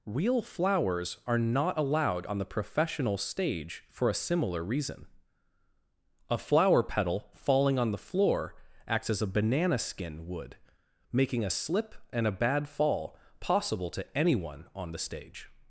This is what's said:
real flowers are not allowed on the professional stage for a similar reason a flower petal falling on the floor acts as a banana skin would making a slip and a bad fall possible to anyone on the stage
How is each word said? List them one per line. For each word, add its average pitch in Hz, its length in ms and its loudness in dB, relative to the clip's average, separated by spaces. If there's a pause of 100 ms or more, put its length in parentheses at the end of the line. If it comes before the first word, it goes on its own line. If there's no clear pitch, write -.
real 196 360 0
flowers 123 840 0
are 120 100 2
not 123 400 2
allowed 139 480 0
on 101 140 -2
the 98 60 -2
professional 113 720 -2
stage 92 680 -4
for - 220 0
a 104 60 0
similar 101 480 0
reason 123 420 -4 (1200)
a 117 120 0
flower 160 420 6
petal 95 520 -2
falling 139 440 4
on 120 140 2
the 101 80 -2
floor 117 560 0 (320)
acts 113 240 -2
as 101 100 0
a 107 60 0
banana 120 500 2
skin 82 500 -8
would 80 280 -8 (560)
making 120 340 2
a 98 60 -2
slip 208 420 -2 (180)
and 117 140 0
a 110 60 4
bad 135 360 0
fall 101 480 -2 (240)
possible 90 520 -2
to - 260 -6
anyone 87 560 0
on 90 160 -6
the 82 80 -6
stage - 540 -10 (180)